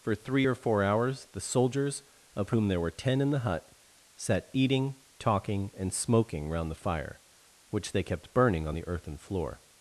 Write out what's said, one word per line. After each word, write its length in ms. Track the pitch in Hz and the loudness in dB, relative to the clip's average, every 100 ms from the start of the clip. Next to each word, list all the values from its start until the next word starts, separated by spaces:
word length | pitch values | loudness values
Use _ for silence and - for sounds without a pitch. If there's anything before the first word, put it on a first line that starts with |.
For 140 | - | -2
three 320 | 107 - 135 | -4 0 2
or 100 | 135 | 2
four 280 | 123 120 107 | 0 2 2
hours, 440 | 98 107 123 131 - | 4 2 0 -4 -10
the 80 | 98 | -12
soldiers, 640 | - 131 127 135 143 139 - - - | -2 2 2 2 -2 -4 -14 -20 -12
of 160 | - 101 | -6 0
whom 180 | 117 104 | 2 2
there 100 | 90 | 2
were 120 | 82 | 0
ten 300 | - 131 131 | -2 0 2
in 100 | 139 | 2
the 100 | 143 | 0
hut, 320 | 117 80 - - - - _ | 0 -4 -6 -20 -20 -20 _
sat 340 | - - 113 - | -10 0 0 0
eating, 420 | 131 131 135 135 135 - _ | 0 2 2 0 -6 -18 _
talking, 540 | 120 101 - 98 98 | 0 0 0 -4 -4
and 180 | - 95 | -4 -4
smoking 560 | - - 117 110 76 76 | -4 2 2 2 -4 -4
round 220 | 82 80 | -2 -4
the 120 | 78 | -4
fire, 380 | 101 82 67 - - - _ _ _ | -4 -4 -6 -14 -20 -20 _ _ _
which 200 | 107 - | -6 -2
they 140 | - | -4
kept 280 | - 85 - | -2 -6 -2
burning 340 | 123 123 85 78 | 2 4 2 -2
on 100 | |
the 120 | 80 85 | -6 -6
earthen 300 | 87 - 73 | -8 -8 -14
floor. 440 | - 95 71 - - _ | -6 -4 -4 -8 -20 _